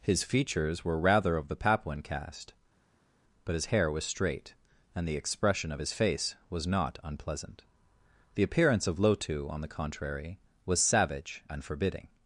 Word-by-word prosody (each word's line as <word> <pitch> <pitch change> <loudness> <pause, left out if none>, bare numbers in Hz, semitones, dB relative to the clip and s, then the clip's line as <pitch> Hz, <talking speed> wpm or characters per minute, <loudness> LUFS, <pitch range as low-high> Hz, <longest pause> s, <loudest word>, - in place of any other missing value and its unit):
His 95 -4 +3
features 90 - 0
were 80 -2 -1
rather 95 -1 +5
of 75 -2 -5
the - - -5
Papuan 85 -9 +1
cast, - - -9 0.9
but 85 - -2
his 80 - -1
hair 80 - +3
was 80 +1 -3
straight, - - -3 0.4
and 85 -1 -3
the 75 -2 -2
expression 80 +2 0
of 75 - -7
his - - -2
face - - +1
was 85 -1 -4
not 95 +1 0
unpleasant. 75 -2 -9 0.7
The 105 - +1
appearance 145 - +4
of 95 -3 -1
Lotu, 85 -8 +2
on 75 0 -7
the 80 - -7
contrary, 75 +3 -7 0.3
was 90 -1 +3
savage 70 -4 +3
and - - -9
forbidding. 95 -3 -3
85 Hz, 160 wpm, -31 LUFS, 75-95 Hz, 0.9 s, rather